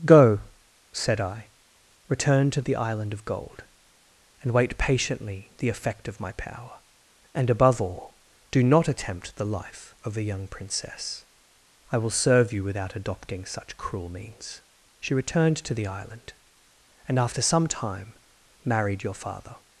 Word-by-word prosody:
'Go,' 140 -11 +11 0.5
said - - 0
I, 105 +3 -7 0.6
'return 140 -1 +4
to 145 - 0
the 135 +1 -1
Island 110 -3 -3
of 105 0 -10
Gold, - - -8 0.8
and 125 - -2
wait 125 0 +2
patiently 110 -6 -1
the - - 0
effect - - -5
of - - -9
my - - -7
power, - - -13 0.6
and 130 -2 +1
above 125 +1 +6
all, 90 -5 -6 0.3
do 130 - +4
not 155 +6 +7
attempt 95 - -5
the 105 - -4
life 105 -4 -8
of 115 -2 -7
a 110 - -2
young 95 -2 -6
Princess; 100 0 -6 0.7
I 120 - +2
will 115 0 -1
serve 125 -1 +5
you 100 -3 -3
without 100 -1 -5
adopting 95 -1 -8
such - - -10
cruel 85 -2 -7
means.' 110 +6 -13 0.4
"She - - -2
returned 160 +4 +3
to 150 -4 -4
the 110 -2 -3
Island, 100 +4 -11 0.7
and 130 - +2
after 125 +2 0
some 165 +5 +5
time, 110 -6 -6 0.5
married 105 -4 0
your 105 - -4
father. - - -11
115 Hz, 150 wpm, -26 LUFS, 100-130 Hz, 0.8 s, Go